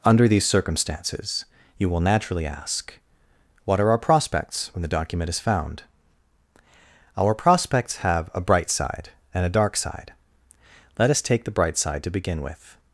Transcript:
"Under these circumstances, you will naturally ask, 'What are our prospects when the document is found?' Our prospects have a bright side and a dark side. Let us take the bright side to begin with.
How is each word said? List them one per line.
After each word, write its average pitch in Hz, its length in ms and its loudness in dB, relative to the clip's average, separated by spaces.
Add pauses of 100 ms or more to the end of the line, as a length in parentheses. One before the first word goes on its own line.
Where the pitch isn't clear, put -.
"Under 113 240 6
these 104 200 4
circumstances, - 960 -2 (320)
you 98 100 0
will 87 120 0
naturally 92 460 0
ask, - 540 -10 (640)
'What 98 140 2
are 104 120 4
our 113 80 2
prospects - 720 0
when 87 100 -6
the 80 140 -2
document 82 320 -2
is 85 120 -4
found?' 76 440 -2 (1300)
Our 101 160 2
prospects - 640 0
have 85 360 0
a 92 60 -4
bright 90 300 2
side - 400 -6 (240)
and 92 100 0
a 90 140 0
dark 104 180 2
side. - 380 -8 (840)
Let 120 120 4
us 147 100 2
take - 240 0
the 110 80 -6
bright 82 240 0
side 73 280 -4
to 90 60 -4
begin 90 300 -4
with. - 380 -12 (160)